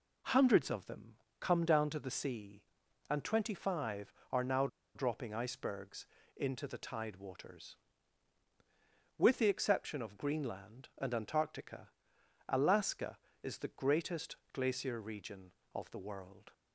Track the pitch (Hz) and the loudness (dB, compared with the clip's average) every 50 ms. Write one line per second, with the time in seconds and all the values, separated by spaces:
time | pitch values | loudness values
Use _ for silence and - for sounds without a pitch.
0 | _ _ _ _ _ - - 262 269 247 240 160 - - 120 98 - - 117 110 | _ _ _ _ _ 4 6 8 8 10 8 6 6 4 -4 -4 -4 -8 -10 -10
1 | 110 113 107 _ _ _ _ _ - - 175 170 170 160 160 151 151 151 160 147 | -12 -18 -20 _ _ _ _ _ 2 2 4 4 6 6 6 6 6 2 -2 -4
2 | 117 131 - - - 143 123 113 104 101 101 101 _ _ _ _ _ _ _ _ | -4 -4 -6 -2 -4 -4 -4 -4 -8 -12 -16 -18 _ _ _ _ _ _ _ _
3 | _ - 147 147 - - - 226 - - 196 - - 196 180 160 135 110 104 101 | _ -2 -2 -2 0 0 0 0 2 0 -6 -2 -2 -2 0 0 0 -2 -2 -4
4 | 104 - _ - - _ - 127 127 127 131 131 139 135 _ _ _ _ _ - | -6 -10 _ -20 -10 _ 0 0 2 2 2 2 2 0 _ _ _ _ _ 0
5 | 135 123 113 - 127 107 107 110 123 123 - - - 113 101 98 98 101 - - | 0 0 0 -2 -6 -4 -4 -4 -4 -4 -6 -4 -4 -4 -4 -4 -8 -12 -14 -16
6 | - _ _ _ _ _ _ - 151 131 131 - 151 127 - 113 - - 135 113 | -16 _ _ _ _ _ _ -4 -2 -2 -2 -4 -6 -8 -8 -8 -8 -6 -6 -4
7 | 110 110 - 92 98 95 92 - - - 90 82 - - - _ _ _ _ _ | -4 -4 -6 -8 -12 -12 -12 -12 -16 -16 -16 -16 -18 -18 -18 _ _ _ _ _
8 | _ _ _ _ _ _ _ _ _ _ _ _ _ _ _ _ _ _ _ _ | _ _ _ _ _ _ _ _ _ _ _ _ _ _ _ _ _ _ _ _
9 | _ _ _ - 165 233 254 - 233 208 190 - - - - - - - - 139 | _ _ _ 4 4 4 6 6 2 2 2 2 2 2 2 2 0 -6 -6 -4
10 | 120 104 101 - - 143 151 156 147 120 95 98 98 101 110 127 - - _ - | -6 -6 -6 -4 -2 0 0 0 -2 -2 -4 -6 -10 -16 -18 -18 -20 -20 _ -4
11 | 143 123 120 113 107 - - 156 156 - - - - - - 110 95 - _ _ | -2 0 0 -2 -2 0 0 0 0 0 -4 -12 -12 -10 -14 -14 -14 -18 _ _
12 | _ _ _ _ _ _ _ _ _ - - 131 139 165 196 214 196 - - - | _ _ _ _ _ _ _ _ _ 0 2 4 4 4 4 4 2 -2 -4 -4
13 | 113 107 107 _ _ _ _ _ - 135 120 - - - _ - 135 135 147 170 | -6 -6 -6 _ _ _ _ _ -8 -8 -6 -6 -8 -8 _ 0 2 2 4 2
14 | - - 180 156 - - - _ _ _ - 131 127 131 123 - - 135 120 117 | 2 -2 -6 -6 -6 -10 -14 _ _ _ -4 0 0 0 0 -2 -4 -4 -4 -4
15 | 101 110 110 101 95 - 101 95 92 92 _ _ _ _ _ - 101 - - 107 | -6 -6 -8 -8 -8 -10 -12 -12 -14 -18 _ _ _ _ _ -10 -8 -8 -10 -8
16 | 92 104 101 98 92 92 98 98 104 - _ _ _ _ | -8 -6 -8 -8 -10 -12 -16 -20 -20 -20 _ _ _ _